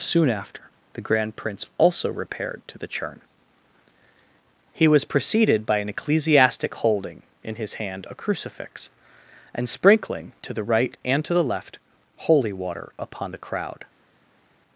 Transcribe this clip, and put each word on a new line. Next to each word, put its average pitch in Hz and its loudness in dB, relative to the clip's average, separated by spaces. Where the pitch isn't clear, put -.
Soon 160 2
after, 101 -6
the 113 -8
grand 110 -2
prince - -8
also 165 2
repaired 98 -8
to - -18
the - -8
churn. 76 -8
He 160 4
was 151 6
preceded 139 2
by 110 0
an 104 -2
ecclesiastic 147 2
holding 98 -2
in 110 -6
his 107 -6
hand 95 -8
a - -12
crucifix, - -8
and 123 -2
sprinkling 101 2
to - -10
the 107 -4
right 117 0
and 139 0
to 175 -4
the 175 2
left 101 -6
holy 131 2
water 92 -8
upon - -8
the 92 -10
crowd. - -8